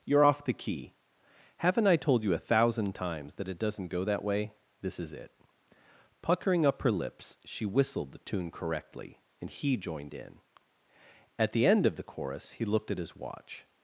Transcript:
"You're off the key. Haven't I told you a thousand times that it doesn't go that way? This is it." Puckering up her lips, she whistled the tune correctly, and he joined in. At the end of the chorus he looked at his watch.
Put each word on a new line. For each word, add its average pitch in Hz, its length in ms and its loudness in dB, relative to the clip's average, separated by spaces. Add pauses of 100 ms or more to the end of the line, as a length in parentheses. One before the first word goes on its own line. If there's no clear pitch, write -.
"You're 143 220 6
off 143 220 4
the 123 80 0
key. 76 400 -6 (640)
Haven't 185 280 2
I 180 120 6
told 120 260 4
you 101 80 2
a 80 140 0
thousand 110 480 2
times 80 400 -6
that 95 160 -6
it 87 80 -8
doesn't 104 300 -4
go 90 180 -2
that 101 180 -2
way? 104 300 -2 (260)
This 95 180 -4
is 80 140 -6
it." 58 260 -14 (840)
Puckering 175 420 2
up 143 160 4
her 120 120 2
lips, 73 520 -6
she - 220 -6
whistled 98 460 0
the - 80 -18
tune 90 300 -4
correctly, 78 720 -6 (200)
and 87 80 -8
he 139 260 -2
joined 76 380 -8
in. 50 260 -14 (1000)
At 110 140 2
the 117 140 4
end 190 200 6
of 87 100 4
the 87 80 -8
chorus 69 480 -8
he - 120 -4
looked 104 260 0
at 92 80 -2
his 85 160 -8
watch. - 520 -12 (180)